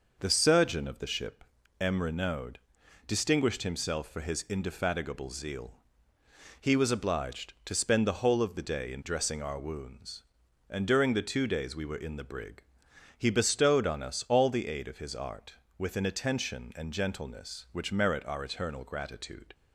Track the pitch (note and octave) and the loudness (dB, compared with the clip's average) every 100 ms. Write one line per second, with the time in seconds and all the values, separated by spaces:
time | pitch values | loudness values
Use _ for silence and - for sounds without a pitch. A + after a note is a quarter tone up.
0 | _ _ F#2+ - D3 E3 E3 E2 C#2 - | _ _ 0 4 6 6 6 0 -4 -6
1 | - - A1+ _ - _ _ _ F#2 F#2+ | -6 -6 -6 _ -20 _ _ _ 0 2
2 | E2 E2 F#2 D2+ B1+ - _ _ _ - | 0 0 -2 -2 -6 -14 _ _ _ -20
3 | - G#2+ - D3+ B2+ - F#2+ E2+ - D#2 | -4 -2 4 4 4 0 -4 -4 -2 -4
4 | D2 E2 D#2 E2 - G2 F2+ - F#2 F2 | -4 -8 -4 -4 -2 -4 -4 0 0 0
5 | D2 C#2+ C2 C2 D2+ C2+ A#1+ - _ _ | -4 -8 -8 -8 -8 -8 -10 -16 _ _
6 | _ _ _ - - - C3+ C3+ C3 A#2 | _ _ _ -20 -20 -4 2 4 4 2
7 | G2 D#2+ C2 B1+ - _ - F#2 - A2 | 2 0 -2 -8 -14 _ -6 -4 2 4
8 | G#2 F#2+ B2 A#2+ A2 F2+ D#2 D2 B1+ C2+ | 4 4 4 4 2 -2 -4 -4 -4 -8
9 | - D#2+ - D2+ C#2+ C#2 C#2+ D2+ B1+ B1+ | -4 -2 -2 -2 -6 -6 -6 -6 -10 -14
10 | - - _ _ _ _ _ G2 G2 C3 | -16 -16 _ _ _ _ _ -2 4 4
11 | C3+ G#2+ G2+ C3 C3 E2 C2 D2+ D2 D2+ | 6 2 0 -2 0 0 -2 -6 -6 -6
12 | D#2 D2 C2 C2 G1+ - _ _ _ - | -6 -8 -8 -8 -10 -14 _ _ _ -20
13 | - _ A#2 G#2+ A2 - D3 C#3+ G2 D2 | -20 _ 2 4 2 6 6 6 4 -2
14 | B1+ - - B2 C3 A#2+ C#2+ D2+ B1+ - | -6 -8 2 4 4 2 -2 -6 -8 -10
15 | D2 B1 C2 G#1+ - - _ - F#2 G2+ | -10 -6 -8 -8 -16 -20 _ -6 -4 0
16 | F#2+ - C3 C3 - C2 A#1+ D#2+ D#2+ D#2 | 0 0 -2 -2 -4 -6 -10 -8 -6 -2
17 | G2 F#2 C#2 A#1+ - - - F2 - G2 | -2 -2 -10 -10 -14 -16 -8 -6 -2 2
18 | G2+ D2 C#2 C#2+ C#2 - F2 C#2 C2 D2 | 4 2 -2 -6 -6 -4 -6 -6 -8 -8
19 | C#2 C2 - - - - _ | -8 -10 -12 -14 -16 -20 _